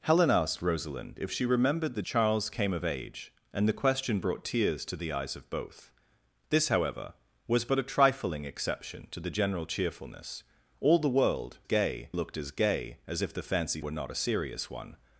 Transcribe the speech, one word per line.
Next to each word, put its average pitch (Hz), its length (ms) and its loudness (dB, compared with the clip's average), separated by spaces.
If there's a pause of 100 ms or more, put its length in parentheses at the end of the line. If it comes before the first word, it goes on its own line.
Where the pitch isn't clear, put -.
Helen 165 280 6
asked 85 320 2
Rosalind 69 560 -2
if 95 120 -4
she 127 140 -2
remembered 131 480 2
the 110 100 -2
Charles 110 460 2
came 101 240 0
of 82 100 -2
age, 65 480 -6 (220)
and 104 140 2
the 107 120 0
question 127 380 0
brought 90 260 -2
tears 95 400 0
to - 120 -8
the 78 160 -4
eyes 69 240 -4
of - 120 -14
both: - 440 -8 (580)
this, 156 200 2
however, 69 440 0 (320)
was 117 180 2
but 135 140 2
a 131 60 0
trifling 98 640 2
exception - 680 -6
to - 80 -10
the 82 100 -4
general 95 340 0
cheerfulness; - 760 -6 (380)
all 165 180 6
the 143 180 2
world 76 460 2
gay 73 500 0
looked 85 240 -4
as 73 140 -4
gay 78 560 0
as 82 160 -4
if 92 100 -2
the 87 120 -6
Fancy 82 400 -2
Were 73 100 -4
not 76 220 -6
a - 100 -4
serious 78 480 -2
one. 55 260 -12 (240)